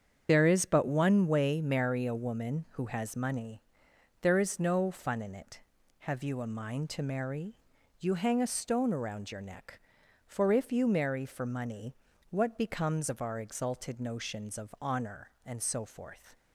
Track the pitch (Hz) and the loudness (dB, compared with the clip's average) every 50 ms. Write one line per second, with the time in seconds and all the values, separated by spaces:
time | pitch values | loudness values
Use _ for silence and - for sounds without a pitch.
0 | _ _ _ _ _ - 156 151 156 165 180 190 - - - 147 - 127 143 151 | _ _ _ _ _ 4 6 8 8 8 6 6 4 4 4 4 4 4 4 4
1 | 165 190 202 202 190 156 156 147 139 139 147 160 156 139 135 131 127 127 127 123 | 6 6 6 6 6 6 4 4 4 2 2 0 2 2 2 2 2 2 2 0
2 | 123 123 117 117 120 123 117 113 117 117 135 160 160 - - - 127 110 - 113 | 0 0 -2 -2 -2 -2 -2 -2 -2 -2 -2 -4 -4 -6 -8 -8 -6 -4 -4 -6
3 | 110 110 - 123 127 131 135 123 113 113 110 110 _ _ _ _ _ _ _ _ | -6 -4 -4 -4 -2 -2 -2 -4 -6 -8 -14 -16 _ _ _ _ _ _ _ _
4 | _ _ _ _ - 175 180 190 202 190 - - 170 175 180 185 185 190 180 - | _ _ _ _ 2 4 4 4 2 0 -2 -2 0 2 2 2 0 0 -4 -4
5 | - - 120 113 107 98 95 98 - _ - - - _ _ _ _ _ _ _ | -4 -2 -2 -2 -4 -8 -10 -12 -14 _ -20 -20 -20 _ _ _ _ _ _ _
6 | - - 143 131 135 143 135 127 120 113 110 110 110 110 120 139 151 156 - - | -4 -4 -4 -2 -2 -4 -4 -2 -4 -4 -4 -6 -6 -4 -4 -4 -4 -4 -4 -4
7 | 143 135 135 131 131 131 139 151 165 208 - _ _ _ _ _ _ _ _ _ | -4 -2 -2 -4 -4 -4 -4 -6 -8 -10 -12 _ _ _ _ _ _ _ _ _
8 | - 180 190 170 185 240 240 247 247 240 - - - - 233 240 262 247 185 139 | -2 -2 0 2 2 2 2 2 2 0 -2 -6 -2 0 0 2 2 2 0 0
9 | 117 110 104 104 101 - 110 98 98 95 92 90 _ - - - _ _ _ _ | -2 -4 -4 -6 -8 -8 -10 -10 -10 -10 -12 -14 _ -18 -20 -20 _ _ _ _
10 | _ _ _ _ _ _ - - 202 196 208 247 - - 240 240 262 240 208 165 | _ _ _ _ _ _ 0 2 4 4 4 4 2 2 0 2 2 4 4 4
11 | 143 135 135 131 135 135 - - 127 123 123 123 120 120 110 101 107 127 - _ | 2 2 0 -2 -4 -8 -6 -6 -4 -4 -2 -4 -4 -6 -6 -8 -10 -12 -12 _
12 | _ _ _ _ _ _ - 190 226 233 226 - 226 - - - 165 156 156 156 | _ _ _ _ _ _ -2 0 0 0 0 -4 -4 -4 -2 -2 0 0 0 0
13 | 151 - 123 - 123 113 113 113 110 107 - - 123 123 127 - - - 123 120 | -2 -4 -4 -4 -4 -4 -4 -6 -6 -8 -6 -4 -4 -4 -4 -4 -6 -10 -6 -6
14 | 123 117 117 117 - - - 107 104 104 - 117 107 107 - _ 139 139 131 123 | -4 -6 -4 -6 -6 -8 -8 -8 -8 -8 -8 -10 -10 -12 -12 _ -4 -2 -2 -2
15 | 120 104 101 - - - _ _ _ 131 123 113 - - - 123 110 - - - | -2 -4 -8 -14 -16 -20 _ _ _ -12 -8 -6 -4 -4 -4 -4 -6 -8 -14 -16
16 | 92 - - - - - - _ _ _ | -16 -16 -16 -20 -20 -20 -20 _ _ _